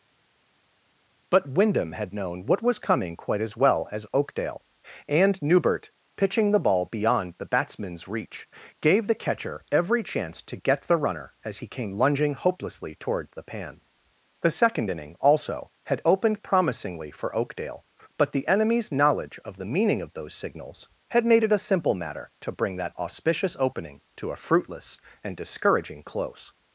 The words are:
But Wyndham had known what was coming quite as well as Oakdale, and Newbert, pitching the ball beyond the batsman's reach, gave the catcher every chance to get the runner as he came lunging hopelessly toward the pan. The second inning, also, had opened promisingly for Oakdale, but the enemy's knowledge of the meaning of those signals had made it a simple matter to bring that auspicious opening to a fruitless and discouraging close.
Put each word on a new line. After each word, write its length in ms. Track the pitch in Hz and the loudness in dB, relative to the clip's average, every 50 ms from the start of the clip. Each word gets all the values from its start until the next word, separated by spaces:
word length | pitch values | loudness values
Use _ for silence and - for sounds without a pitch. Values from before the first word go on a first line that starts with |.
| _ _ _ _ _ _ _ _ _ _ _ _ _ _ _ _ _ _ _ _ _ _ _ _ _ _ | _ _ _ _ _ _ _ _ _ _ _ _ _ _ _ _ _ _ _ _ _ _ _ _ _ _
But 200 | - 190 - 143 | 2 2 2 2
Wyndham 420 | 131 160 214 226 170 117 87 82 | 2 2 4 4 4 2 0 -2
had 220 | 85 95 107 90 | -4 -6 -6 -6
known 340 | 101 104 98 90 87 90 95 | -4 -4 -4 -4 -4 -6 0
what 160 | 117 175 - | 0 0 2
was 160 | 226 240 240 - | 2 0 0 0
coming 380 | - - 185 135 95 85 85 | 2 2 2 2 2 -4 -6
quite 240 | - - - 113 101 | -8 -4 -2 0 0
as 160 | 110 110 - | -2 -4 2
well 320 | 113 135 135 110 - 80 - | 4 4 6 6 4 0 -2
as 160 | 104 107 107 - | -6 -8 -6 0
Oakdale, 520 | - 139 143 - _ - 87 73 - - _ _ _ _ _ - - - - - | 0 0 0 0 _ -4 -4 -4 -6 -10 _ _ _ _ _ -20 -20 -18 -6 0
and 340 | 143 160 190 202 190 185 | 2 4 4 4 2 0
Newbert, 480 | 147 147 175 180 - 113 90 80 - - _ _ _ _ _ | 2 4 4 6 6 4 2 2 -4 -14 _ _ _ _ _
pitching 380 | - 196 190 - 233 214 208 | -2 0 2 2 2 2 4
the 80 | 208 202 | 4 4
ball 240 | 143 110 95 90 90 | 4 4 4 4 2
beyond 500 | - - 107 104 113 123 110 92 - - | -2 -2 0 2 2 2 2 0 -4 -8
the 100 | _ 101 | _ -4
batsman's 600 | - - 127 147 - - - 104 92 87 82 - | 0 0 0 0 -2 -8 -8 -8 -8 -8 -10 -8
reach, 420 | 95 104 113 90 _ - - - _ - - - - _ _ | -6 -6 -6 -6 _ -14 -18 -18 _ -20 -20 -20 -20 _ _
gave 300 | - 151 180 226 214 | 4 4 4 4 2
the 100 | 196 226 | 0 -2
catcher 480 | - - 139 110 - - - 76 73 _ _ | 0 0 -2 -2 -2 -4 -8 -8 -8 _ _
every 320 | 143 156 170 180 226 240 202 | 0 0 2 2 0 0 0
chance 400 | - - 135 90 80 - - - | -4 -4 -4 -4 -4 -8 -12 -10
to 140 | - 127 | -10 -12
get 260 | 101 _ - 135 - - | -2 _ 2 2 2 2
the 160 | - 175 160 | 0 2 2
runner 340 | 147 107 87 78 69 - _ _ - | 2 -2 -2 -4 -10 -14 _ _ -10
as 140 | 110 104 | -8 -8
he 100 | - - | -8 -10
came 300 | - - 131 117 101 95 | -8 -6 -6 -6 -4 0
lunging 380 | 101 123 143 147 131 151 147 143 | 2 2 2 4 2 2 0 0
hopelessly 580 | - - 95 87 - 104 87 - - 90 80 78 | 0 0 0 0 0 -8 -8 -8 -8 -10 -10 -10
toward 360 | _ - 127 110 87 78 - | _ -4 -2 -2 -2 -4 -6
the 100 | _ - | _ -14
pan. 400 | - - - 107 90 76 69 - _ _ _ _ _ _ _ _ _ _ _ _ | -12 -10 -10 -8 -8 -10 -12 -16 _ _ _ _ _ _ _ _ _ _ _ _
The 100 | - 170 | 0 0
second 400 | - - 240 226 226 160 117 95 | 2 4 2 2 2 0 -2 -2
inning, 260 | 90 80 73 76 85 _ | -2 -4 -6 -12 -10 _
also, 500 | - 143 151 147 - - 80 64 - _ _ _ _ | 4 4 4 4 2 -4 -6 -6 -8 _ _ _ _
had 160 | - 135 123 _ | -4 -4 0 _
opened 380 | 165 190 190 - 220 214 202 | 2 2 4 2 0 0 -2
promisingly 680 | - - 196 185 180 151 123 - - 98 87 80 78 76 | -2 2 2 4 4 2 -2 -2 -6 -8 -6 -8 -10 -10
for 200 | - - - - | -8 -6 -6 -2
Oakdale, 520 | - 110 123 - - - 80 69 60 - _ _ _ _ - _ _ | -2 -2 -2 -2 -6 -8 -8 -8 -8 -12 _ _ _ _ -20 _ _
but 160 | - 147 - | 0 0 0
the 120 | - 139 139 - | 0 -2 2 2
enemy's 420 | 185 214 220 220 233 240 220 - | 2 4 4 2 2 0 0 -2
knowledge 480 | 147 135 147 147 123 92 78 71 - - _ | 0 2 4 4 4 0 -4 -8 -12 -12 _
of 100 | 110 92 | -12 -10
the 160 | 95 92 98 | -8 -6 -4
meaning 300 | 127 180 226 220 139 101 | 0 0 2 2 2 0
of 140 | 85 78 _ | -2 -6 _
those 200 | 80 78 76 | -10 -10 -10
signals 560 | - - - 82 73 80 65 69 - - - _ _ _ _ _ | -10 -10 -10 -10 -10 -10 -14 -12 -14 -16 -18 _ _ _ _ _
had 180 | - 240 226 | 0 0 4
made 180 | 233 233 226 220 | 6 4 4 6
it 80 | 202 | 4
a 60 | 208 196 | 2 0
simple 360 | - - 196 175 175 135 107 | 2 0 0 2 2 0 0
matter 360 | 90 85 78 71 - 58 - _ _ | 0 -4 -6 -8 -10 -12 -14 _ _
to 120 | - 127 | -10 -8
bring 240 | 90 - 113 101 92 | -2 -2 -2 -2 -2
that 200 | 90 87 85 _ | -4 -6 -6 _
auspicious 580 | - 87 87 - - _ 160 165 - - 180 - - | -6 -6 -6 -6 -2 _ -2 0 0 -2 -4 0 0
opening 420 | 135 131 - 110 82 76 69 71 _ _ _ | 0 0 0 -4 -10 -10 -14 -18 _ _ _
to 140 | - - 82 | -8 -6 -6
a 60 | 71 | -6
fruitless 600 | - - - 160 180 175 - 85 80 - - - - _ - - _ | -8 0 2 2 2 2 -2 -12 -12 -10 -14 -14 -16 _ -20 -20 _
and 140 | - 104 90 | -10 -10 -8
discouraging 680 | 82 85 - - - - 208 170 117 87 - 78 73 | -8 -10 -10 -10 0 2 2 2 2 0 -4 -12 -14
close. 520 | - - - 107 85 65 62 - - - _ _ _ _ | -14 -8 -4 -4 -4 -4 -6 -14 -20 -20 _ _ _ _